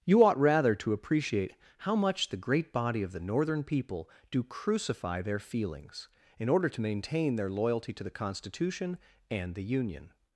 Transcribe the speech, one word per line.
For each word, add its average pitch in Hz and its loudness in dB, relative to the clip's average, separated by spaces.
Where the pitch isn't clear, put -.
You 220 8
ought 196 6
rather 147 6
to 107 0
appreciate 110 0
how 208 -2
much 196 0
the 92 -8
great 156 0
body 117 0
of 90 -4
the 90 -8
Northern 143 -2
people 123 -4
do 131 2
crucify 120 -4
their 104 -2
feelings, 87 -6
in 113 -2
order 170 2
to - -6
maintain 120 -2
their 101 -2
loyalty 113 0
to - -10
the 92 -6
Constitution 175 -6
and 90 -4
the 98 -8
Union. 101 -4